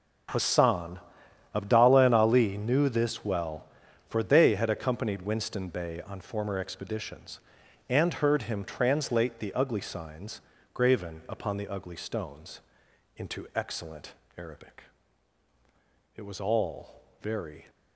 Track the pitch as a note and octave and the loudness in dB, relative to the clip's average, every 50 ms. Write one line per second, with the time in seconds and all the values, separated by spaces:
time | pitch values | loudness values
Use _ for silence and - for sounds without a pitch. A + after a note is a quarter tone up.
0 | _ _ _ _ _ - - A#2+ - - - - C3+ A#2+ G#2 F2 E2+ E2+ F2 F2 | _ _ _ _ _ -4 -4 -2 -2 2 4 6 6 6 4 2 -4 -10 -12 -12
1 | - - - - - - _ _ _ _ - G#2 G2+ G2+ A#2+ A#2 A#2+ B2 C3+ C3+ | -14 -20 -20 -20 -20 -20 _ _ _ _ -6 -4 2 4 6 8 8 8 8 8
2 | C3 B2+ A#2+ A2 A2 A2+ A#2 B2+ A#2 G2+ G2 G#2 G#2 A2 B2 C#3 D3 C3+ A2+ A2+ | 8 6 6 6 6 6 6 4 4 4 0 -4 -2 0 2 2 2 2 2 0
3 | A#2 A2+ - - - G#2+ F#2 F2 E2+ D#2+ D#2 D2+ - - - - - - - _ | 0 0 -2 -6 -4 -2 -2 -2 -2 -4 -6 -10 -12 -18 -20 -20 -20 -20 -20 _
4 | _ _ - A2+ G#2+ F#2 C#3+ D#3+ E3+ C3 G#2+ F#2 A2+ G#2+ G#2+ - - C3 B2 - | _ _ -2 -2 2 6 6 8 8 6 4 2 0 0 -2 -2 -2 -2 -2 0
5 | B2+ A2 G2+ F#2+ F2+ G2+ A2 A2+ - - - G2+ F#2+ F2+ D#2+ F#2 F2 E2+ E2 E2+ | -2 -4 -4 -4 -2 -2 -2 -2 -4 -6 -6 -6 -6 -4 -6 -6 -6 -6 -8 -8
6 | - - G2 F#2+ - - - G#2+ G#2 G#2+ G2 F#2+ F#2 - - - G2 F2+ A2 A2 | -8 -10 -12 -12 -10 -6 -6 -4 -2 -2 -2 -4 -4 -6 -8 -12 -8 -6 -6 -6
7 | - - - - D#2+ - - - _ _ _ _ _ - _ _ _ - B2 C#3+ | -6 -10 -12 -14 -16 -18 -20 -20 _ _ _ _ _ -20 _ _ _ 0 0 2
8 | E3 F3 - - D3+ D3 D3 C#3 A2+ A2+ A2+ G2+ G2 - - - B2+ B2 C#3 D#3 | 2 0 0 0 2 2 2 2 0 -4 -4 -4 -6 -10 -2 0 2 2 2 0
9 | C#3+ - B2+ A#2 A#2 B2+ - - A2 G2+ - A#2 C#3 C3 A#2+ G2+ - - - F2 | -2 0 2 2 2 0 -2 -6 -8 -4 -2 -2 -2 0 -2 -6 -6 -6 -10 -10
10 | D#2+ D#2 D2+ D#2+ F#2 G#2+ - - _ _ _ _ _ _ _ - B2 B2+ C3 G#2+ | -10 -10 -12 -12 -12 -12 -14 -16 _ _ _ _ _ _ _ 0 4 4 4 2
11 | F2+ E2 D#2+ D#2+ D#2+ - - - - G#2+ G2+ G2+ G2+ F#2+ G2 F#2+ E2+ F2 F2 - | 0 -8 -10 -12 -12 -12 -12 -6 -4 -4 -4 -4 -4 -6 -8 -8 -8 -10 -12 -12
12 | - - - A2+ F2+ D2+ C#2 D2+ D#2+ - - - _ _ _ _ _ _ _ _ | -10 -6 -6 -6 -6 -6 -10 -16 -18 -18 -18 -20 _ _ _ _ _ _ _ _
13 | _ _ _ - G#2 - - G2 - - _ - A2 - - - F2+ D#2+ D#2+ D2+ | _ _ _ -12 -10 -8 -8 -10 -12 -6 _ -6 -6 -4 -10 -10 -10 -10 -12 -12
14 | - - - _ _ _ _ - F2 E2 D2+ - - - _ - - _ _ _ | -14 -16 -20 _ _ _ _ -12 -12 -12 -12 -14 -18 -20 _ -20 -20 _ _ _
15 | _ _ _ _ _ _ _ _ _ _ _ _ _ _ _ _ _ _ _ _ | _ _ _ _ _ _ _ _ _ _ _ _ _ _ _ _ _ _ _ _
16 | _ _ _ - G#2 G2+ G2 - G2+ G2+ A2+ A2+ G2 E2+ D2 C2+ - - - - | _ _ _ -14 -14 -12 -10 -6 -2 0 0 0 0 -2 -6 -10 -16 -18 -20 -20
17 | _ _ _ _ - G#2+ A2 G#2+ F2 D#2 D2+ D#2 - - _ _ _ _ _ | _ _ _ _ -6 -6 -4 -4 -6 -8 -14 -16 -20 -20 _ _ _ _ _